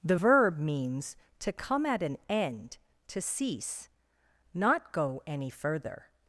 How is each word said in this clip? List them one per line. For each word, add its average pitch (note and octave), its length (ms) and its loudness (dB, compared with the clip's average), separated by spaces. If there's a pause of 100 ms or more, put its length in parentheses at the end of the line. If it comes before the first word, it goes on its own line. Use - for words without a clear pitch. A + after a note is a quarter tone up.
The F3+ 140 4
verb G3 480 6
means C#3 580 -2 (220)
to - 140 -2
come C#4+ 340 -2
at A3+ 160 0
an C#3 140 -2 (120)
end, D3 500 -2 (280)
to - 140 -6
cease, - 680 -6 (640)
not A#3 400 0
go C3+ 340 -2
any C#3 240 -4
further. D3 560 -6 (220)